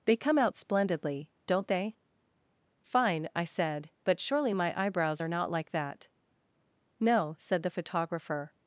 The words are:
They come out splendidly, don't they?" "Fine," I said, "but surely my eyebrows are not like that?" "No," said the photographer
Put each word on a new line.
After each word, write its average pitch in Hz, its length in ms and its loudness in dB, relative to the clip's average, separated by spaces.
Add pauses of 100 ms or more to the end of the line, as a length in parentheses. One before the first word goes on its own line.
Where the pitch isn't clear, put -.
They 226 100 6
come 294 240 2
out 247 160 2
splendidly, 160 760 -2 (140)
don't 190 220 0
they?" 196 300 -2 (840)
"Fine," 180 540 0
I 170 100 0
said, 156 460 -4 (120)
"but 180 160 2
surely 277 340 0
my 180 300 0
eyebrows 170 380 0
are 165 100 -4
not 170 220 -2
like 160 220 -4
that?" 143 380 -6 (880)
"No," 208 400 2
said 175 240 -2
the 175 80 -2
photographer 160 840 -4 (120)